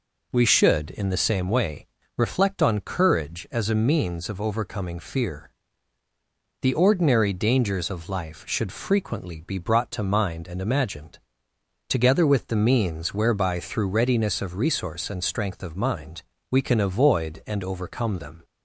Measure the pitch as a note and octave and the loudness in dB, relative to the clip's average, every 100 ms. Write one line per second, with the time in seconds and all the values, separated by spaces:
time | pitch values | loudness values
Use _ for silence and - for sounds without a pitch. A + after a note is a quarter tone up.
0 | _ _ _ B2 A#2+ - F#3+ D#2+ D2+ - | _ _ _ 2 2 4 4 4 -2 -4
1 | G2 F#2 - G2 F2+ A#2+ F2+ D2 - _ | -2 0 0 0 0 0 0 -6 -16 _
2 | _ - A#2 - G3 - C#3 G#2 - - | _ -2 -2 2 0 2 2 2 -4 0
3 | F#3 F2 D2+ E2+ - A#2+ G#2 A2 A#2 D#3+ | 2 2 -2 -10 -6 -4 0 2 2 2
4 | F#2+ E2+ F2 G2 G#2+ G#2 G#2 G#2 F2+ E2+ | 0 -2 -6 -4 -4 -2 -4 -4 -4 -6
5 | - C3+ A2 D2 - _ _ _ _ _ | -4 -2 -2 -4 -14 _ _ _ _ _
6 | _ _ _ _ _ _ C3 C3+ F#3 G3 | _ _ _ _ _ _ 0 4 2 4
7 | E3 A#2 G2+ F2+ G#2+ C3 G#2 F#2+ - F2+ | 4 4 2 2 2 2 2 0 -2 -6
8 | E2 F#2 D#2+ - - - G#2 - - G3 | -4 -6 -6 -12 -8 -4 -4 -6 0 0
9 | - G#2+ - D#2+ - F#2+ F2 A2+ A#2+ - | 0 -6 -6 -10 -6 -6 2 2 2 -4
10 | G2 G#2 F#2+ E2 E2+ F2+ G2 C3+ A#2 - | 0 2 2 -2 -6 -4 0 0 0 -6
11 | D2+ - _ _ _ _ _ _ _ B2 | -14 -20 _ _ _ _ _ _ _ 2
12 | A#2+ C#3 D#3 C#3 - G#2+ A2 C3 F#2 D#2+ | 4 4 4 2 2 2 4 4 2 -2
13 | E2+ G2+ A2+ G#2 F#2 F2 - - G2+ G#2 | -6 0 0 2 0 -2 -4 -2 0 2
14 | B2 A#2+ G#2+ - F#2+ F#2 D3 - F2 D#2+ | 2 2 0 -2 -4 -2 -2 -2 -6 -8
15 | - F#2 - - G2+ - F2 E2 B2 E2+ | -6 -6 -4 -4 -4 -4 -8 -2 -2 -2
16 | D#2+ E2 _ _ _ C3 - A#2 G2 F#2 | -8 -14 _ _ _ -2 2 2 2 4
17 | C#3+ F2+ D#2+ D#2+ - G#2 F#2 F#2 F2+ - | 4 4 -2 -8 -6 -4 -4 -6 -8 -4
18 | A#2 F#2 D2 D#2+ - _ | -2 -2 -6 -14 -20 _